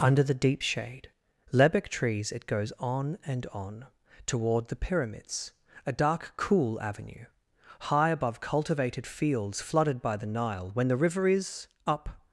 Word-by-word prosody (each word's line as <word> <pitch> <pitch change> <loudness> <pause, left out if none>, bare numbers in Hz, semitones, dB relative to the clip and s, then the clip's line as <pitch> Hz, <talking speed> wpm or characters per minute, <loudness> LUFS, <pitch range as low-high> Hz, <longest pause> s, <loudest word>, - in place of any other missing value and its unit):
Under 135 +2 +7
the 145 +1 +2
deep 135 +1 +2
shade 120 +3 -3 0.4
lebbek 150 +10 +6
trees 110 -4 -1
it 120 - -9
goes 105 0 -1
on 135 +7 -2
and 130 -4 -4
on, 105 +5 -10 0.4
toward 115 -1 +1
the - - -5
Pyramids, 160 - -3 0.3
a - - -1
dark 150 +6 0
cool 135 - +2
avenue, 105 -1 -8 0.6
high 150 +3 +4
above 125 -8 -1
cultivated 145 -4 -1
fields 115 -8 -1
flooded 150 -5 +2
by 110 -3 -1
the 105 - -7
Nile 105 -4 -3
when 125 +3 +2
the 130 - +4
river 175 +6 +2
is 190 0 +1 0.2
"up." 150 -2 -2
130 Hz, 150 wpm, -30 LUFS, 115-150 Hz, 0.6 s, Under